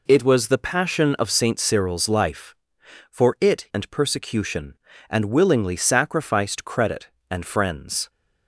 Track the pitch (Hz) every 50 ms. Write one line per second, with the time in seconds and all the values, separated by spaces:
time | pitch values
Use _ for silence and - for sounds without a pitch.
0 | _ - 135 143 120 131 131 127 117 - 135 127 - - - 180 185 175 - -
1 | 156 147 139 - 113 - - - 123 113 113 - - - 113 104 95 92 87 85
2 | - - 107 107 98 80 73 - - - _ _ _ _ _ _ _ - - -
3 | - _ _ - 123 123 - _ 190 202 175 - - _ - 104 - _ - -
4 | 143 - - 131 - - - 107 98 - - 85 73 69 - _ _ _ - -
5 | - _ - 110 104 101 113 147 190 196 151 117 101 90 90 90 - - 135 123
6 | 147 - - 160 - - 113 101 101 98 - - - - - - 117 98 92 -
7 | - _ _ _ _ _ 92 90 85 - - 110 101 92 80 69 64 64 - -
8 | - _ _ _ _ _ _ _ _